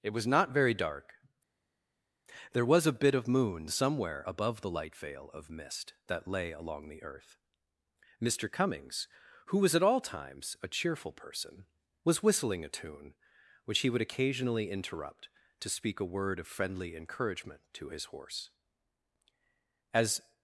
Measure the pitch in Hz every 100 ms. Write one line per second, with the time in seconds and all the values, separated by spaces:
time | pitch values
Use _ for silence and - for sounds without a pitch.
0 | 107 110 110 147 175 135 131 107 82 71
1 | - - _ _ _ _ _ _ _ _
2 | _ _ - - - 123 120 165 151 123
3 | 139 135 120 131 117 85 80 - 135 147
4 | 90 71 87 90 107 110 101 82 78 -
5 | 76 69 71 78 78 80 71 - - _
6 | - 85 - 95 85 78 82 76 76 73
7 | 73 67 - - _ _ _ _ _ _
8 | _ _ 117 - 107 - 190 80 67 -
9 | - - - - - 196 190 160 190 254
10 | - 80 69 69 - - 92 - 175 156
11 | 80 - - - - 95 95 _ _ _
12 | 165 160 214 196 120 90 76 - 80 73
13 | 73 _ _ _ _ _ - 110 131 117
14 | 110 - 131 123 127 113 101 98 90 82
15 | 71 - - _ _ _ 104 - 110 -
16 | 92 95 98 90 85 - 95 92 90 82
17 | 80 - 117 90 - - _ - 71 76
18 | - 69 - - - _ _ _ _ _
19 | _ _ _ _ _ _ _ _ _ 113
20 | 110 - _ _